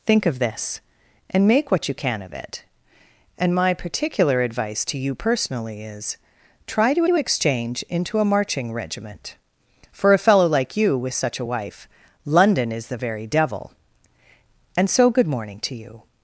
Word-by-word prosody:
Think 220 -1 +4
of 150 -8 0
this, 120 -4 -3 0.5
and 195 +2 +3
make 275 +5 +3
what 185 -5 +1
you 140 - -2
can 125 -6 -3
of 95 -3 -15
it; - - -11 0.7
and 180 0 +1
my 180 0 +3
particular 175 - 0
advice 115 -3 -2
to 140 - -3
you 135 0 -3
personally 125 - -3
is, 105 0 -7 0.5
try 220 +5 +2
to 335 +2 +2
to 350 +1 +3
exchange 125 - 0
into 180 +5 -2
a 215 - +3
marching 200 - 0
regiment; 110 -2 -9 0.6
for 200 0 +4
a 195 - +6
fellow 195 -5 +6
like 145 +1 -1
you, 210 -10 +3
with 130 +1 -5
such - - -2
a 125 - -4
wife, 115 -4 -7 0.4
London 165 - +4
is 115 0 -8
the 125 - -6
very 110 -2 -6
devil! 155 +7 -1 1.0
And 185 +2 +2
so 250 -1 +6
good 245 -6 +2
morning 110 -7 -6
to 130 - -4
you." 115 -1 -14
140 Hz, 170 wpm, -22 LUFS, -, 1.0 s, a